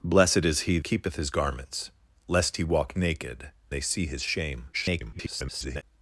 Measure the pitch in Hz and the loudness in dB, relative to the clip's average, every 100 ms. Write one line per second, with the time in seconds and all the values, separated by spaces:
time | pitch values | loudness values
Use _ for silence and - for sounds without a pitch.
0 | 87 95 90 101 82 78 - 85 - 110 | 6 8 8 6 4 2 2 0 2 -2
1 | 92 82 71 76 71 - - - - _ | -2 -4 -2 0 0 -4 -10 -10 -12 _
2 | _ _ - 90 87 - 82 80 71 95 | _ _ 0 2 2 -2 2 2 2 0
3 | 87 78 62 58 - _ _ 69 - - | 0 0 -6 -10 -16 _ _ -6 -2 -2
4 | 85 65 - - 78 64 60 - - 87 | -2 -4 -4 -4 -4 -6 -8 -4 -2 -2
5 | - - - - - - - - - _ | -4 -10 -8 -6 -8 -6 -8 -8 -12 _